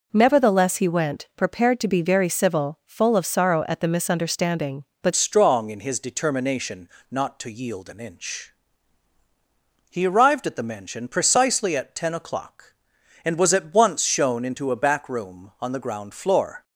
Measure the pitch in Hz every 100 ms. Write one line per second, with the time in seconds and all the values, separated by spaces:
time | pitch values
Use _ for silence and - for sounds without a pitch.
0 | _ 214 247 285 240 190 185 - 180 170
1 | 156 - - - 185 - 240 247 202 185
2 | 165 190 175 - 190 165 143 160 _ -
3 | 226 214 165 - 185 165 - 165 165 170
4 | - 170 165 - 175 170 143 135 - _
5 | 185 - - 208 190 123 107 104 135 127
6 | 127 - 160 131 131 131 - 92 87 -
7 | _ 127 139 _ 123 110 123 98 95 95
8 | 117 85 - - - _ _ _ _ _
9 | _ _ _ _ _ _ _ _ _ 175
10 | 185 196 269 294 - - 233 107 92 117
11 | 120 180 160 247 262 - 196 143 - -
12 | 165 165 - 98 - _ _ _ _ _
13 | _ _ 165 165 180 190 160 190 226 147
14 | - - 139 120 127 127 139 117 143 147
15 | - 123 95 90 95 _ 127 135 131 104
16 | 104 - 190 180 85 - _